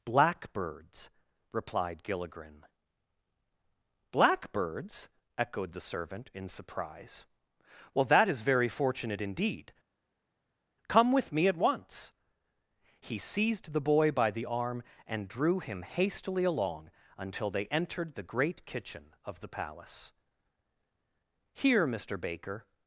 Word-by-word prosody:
"Blackbirds," 125 - +1 0.4
replied 85 -3 -3
Gilligren. 80 -4 -8 1.4
"Blackbirds!" - - +2 0.3
echoed 90 -3 -3
the 90 -1 -9
servant, 95 +8 -7
in 95 0 -9
surprise, - - -9 0.7
"well, - - +4
that - - +8
is 125 - -1
very 125 0 +4
fortunate 120 -3 -2
indeed. 105 - -3 1.1
Come 235 +3 +7
with 270 - +3
me 155 +6 +4
at 190 -4 +3
once!" 280 - 0 0.9
He - - -7
seized 210 -7 -1
the 150 -1 -1
boy 155 +1 +6
by 110 -7 +3
the 115 +2 -5
arm 120 0 -3 0.2
and 105 -4 -5
drew 160 - +2
him 95 - -8
hastily 185 - -1
along 95 - -1 0.3
until 95 +2 -5
they 100 +1 -2
entered 165 0 -2
the 100 - -8
great 130 - -1
kitchen - - -10
of - - -10
the - - -12
palace. - - -9 1.4
"Here, 240 -10 +5
Mister 110 -5 -4
Baker!" 95 +5 -7
120 Hz, 115 wpm, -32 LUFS, -, 1.4 s, that